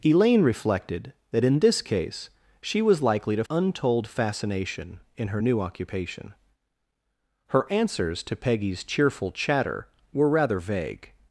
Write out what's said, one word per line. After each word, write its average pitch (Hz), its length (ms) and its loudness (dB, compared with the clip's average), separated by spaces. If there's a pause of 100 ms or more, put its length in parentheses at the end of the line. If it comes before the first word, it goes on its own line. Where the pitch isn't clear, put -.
Elaine 208 380 6
reflected 107 720 0 (180)
that 113 120 2
in 135 160 4
this 220 220 4
case - 480 -4 (320)
she - 200 -2
was 202 200 4
likely 107 340 2
to 107 140 0
untold 147 580 0
fascination 95 920 -4 (160)
in 117 120 -4
her 101 140 -4
new 117 200 2
occupation. 92 760 -8 (1120)
Her - 220 2
answers 196 540 -2
to 113 120 -6
Peggy's 101 480 -2
cheerful 131 460 0
chatter 123 580 -2 (240)
were 147 160 2
rather 143 300 2
vague. 85 540 -6 (180)